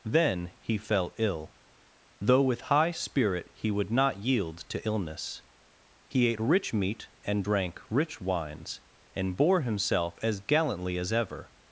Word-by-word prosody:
Then 110 - +2
he 110 - -1
fell 100 -3 0
ill, 95 -9 -1 0.7
though 125 +7 +6
with 130 -3 +1
high 155 +4 +4
spirit 105 - -1
he 110 - -3
would 100 +1 -1
not 135 -3 +3
yield 100 -8 0
to - - -5
illness. 95 -8 -3 0.7
He 125 -3 +3
ate 115 -2 0
rich 160 - +3
meat 105 +1 -2 0.2
and 105 -1 0
drank 95 -4 -1
rich 150 +1 0
wines 85 -5 -4 0.3
and 95 -1 -2
bore 180 - +5
himself 100 -7 0
as 110 -3 0
gallantly 100 - +1
as 90 +3 -2
ever. 115 -2 -2
105 Hz, 150 wpm, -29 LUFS, 95-125 Hz, 0.7 s, though